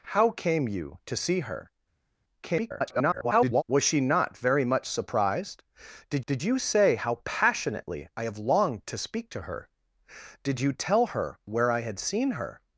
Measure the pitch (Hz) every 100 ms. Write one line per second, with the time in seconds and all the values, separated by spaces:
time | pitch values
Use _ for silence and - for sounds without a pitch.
0 | - 196 226 220 175 160 127 98 71 -
1 | - 117 - 185 123 78 87 _ _ _
2 | _ _ _ _ - 170 226 - - -
3 | 147 180 120 220 127 147 - 139 - 151
4 | 131 170 - - 123 143 123 131 - -
5 | 101 113 101 117 202 - _ _ - -
6 | _ 143 123 135 180 254 - 208 196 113
7 | 117 120 - - 226 220 147 107 - 80
8 | 76 - 113 107 107 175 190 107 - 110
9 | - 226 226 - 92 76 - _ _ _
10 | _ - - - 139 127 139 135 - 214
11 | 240 120 78 - - 110 120 120 117 101
12 | - 208 269 165 82 - _